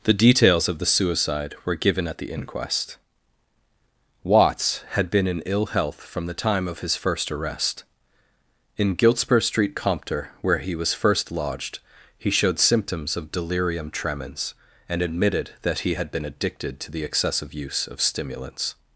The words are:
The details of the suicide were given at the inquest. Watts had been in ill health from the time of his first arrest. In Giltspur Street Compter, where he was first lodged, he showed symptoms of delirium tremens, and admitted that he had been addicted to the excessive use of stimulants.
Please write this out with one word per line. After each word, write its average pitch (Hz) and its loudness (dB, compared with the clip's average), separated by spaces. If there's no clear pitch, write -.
The 110 4
details 104 6
of 82 -4
the 85 -2
suicide 78 0
were 87 -2
given 87 0
at 80 -6
the - -8
inquest. - -6
Watts 95 4
had 92 0
been 95 4
in 87 -2
ill 101 0
health 78 -2
from - -6
the 87 -6
time 98 0
of 87 -8
his 87 -2
first - -2
arrest. 76 -4
In 101 2
Giltspur 117 4
Street 101 0
Compter, 78 -2
where 87 2
he 85 -4
was 80 -2
first - 2
lodged, 73 -4
he - -2
showed 90 2
symptoms 92 0
of 78 -6
delirium 85 -2
tremens, 69 -6
and 87 0
admitted 85 0
that 82 -2
he - 0
had 78 -2
been 76 -4
addicted 71 -6
to - -10
the 78 -4
excessive 76 -4
use 71 -4
of - -14
stimulants. - -6